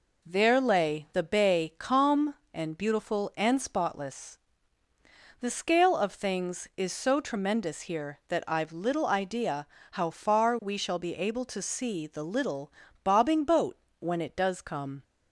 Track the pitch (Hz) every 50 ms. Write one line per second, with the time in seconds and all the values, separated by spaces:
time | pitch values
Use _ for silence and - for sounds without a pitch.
0 | _ _ _ _ _ 165 175 196 214 226 247 269 262 247 202 180 160 156 151 151
1 | 147 _ - 180 165 160 - 208 208 196 180 170 160 160 _ _ - - 254 269
2 | 277 285 294 285 294 294 285 _ _ _ - 165 160 156 160 - 196 220 220 214
3 | - - 220 202 202 - _ - 196 233 254 269 - - - 202 170 165 - -
4 | 143 135 - - - - - _ _ _ _ _ _ _ _ _ _ _ _ _
5 | _ - - - - - - _ - 240 233 - - - 330 339 359 370 349 -
6 | 202 185 - - - 196 185 185 180 180 180 - - - _ - 190 180 - -
7 | - 262 269 302 294 - - 202 190 190 214 233 190 165 151 - - - 170 156
8 | 147 143 143 _ _ _ 175 165 - - 160 160 160 156 160 165 190 240 277 311
9 | 311 - 202 196 196 185 226 240 233 180 143 143 147 _ - - - - - -
10 | 175 165 156 - - 214 214 214 226 233 240 233 214 196 202 196 - - 180 175
11 | 175 170 - - 180 214 220 247 254 247 - 208 175 - - - 262 240 208 165
12 | 151 151 - 151 151 165 202 262 285 202 143 139 143 - _ - - - _ _
13 | _ 190 196 214 240 285 320 311 294 262 339 302 190 135 - _ _ _ _ _
14 | - 165 175 170 160 135 _ - 185 190 185 - - - 170 143 143 139 139 139
15 | _ _ _ _ _ _